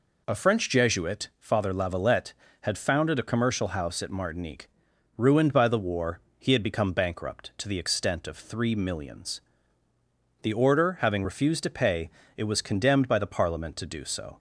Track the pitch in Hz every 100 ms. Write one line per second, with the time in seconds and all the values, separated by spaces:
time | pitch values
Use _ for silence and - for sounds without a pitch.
0 | _ _ - 104 185 226 - 127 120 101
1 | 82 104 - _ - 110 101 92 95 92
2 | 104 104 - - _ _ - 101 - 139
3 | 160 143 - 120 123 - 101 95 87 -
4 | 95 95 90 85 82 69 - _ _ _
5 | _ - 127 147 156 131 120 117 92 85
6 | 82 85 _ _ - 131 101 - 101 87
7 | 90 87 67 - - - 104 95 - -
8 | 104 82 - 76 - 107 117 107 92 82
9 | 69 57 - - _ _ _ _ _ _
10 | _ _ _ _ 110 107 131 143 175 180
11 | 117 101 95 - 143 160 170 - 117 85
12 | 80 - _ - 107 104 - 104 127 139
13 | 123 110 101 - 90 82 80 - 82 80
14 | - - 52 -